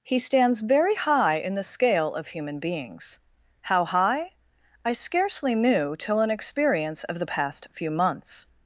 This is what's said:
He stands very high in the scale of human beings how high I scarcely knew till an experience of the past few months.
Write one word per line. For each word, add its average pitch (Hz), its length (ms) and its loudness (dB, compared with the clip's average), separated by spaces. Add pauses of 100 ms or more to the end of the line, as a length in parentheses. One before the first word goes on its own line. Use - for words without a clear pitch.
He 254 160 0
stands 247 420 4
very 294 340 2
high 247 400 2
in 185 200 -4
the 196 80 -4
scale 180 520 2
of 165 120 -6
human 147 320 -8
beings 139 600 -6 (420)
how 180 240 2
high 202 460 0 (520)
I 240 100 0
scarcely 349 640 0
knew 208 400 2
till 214 240 -2
an 220 120 2
experience 208 720 0
of 170 160 -6
the 175 60 -2
past 143 460 -4
few 160 200 -6
months. 160 540 -2 (200)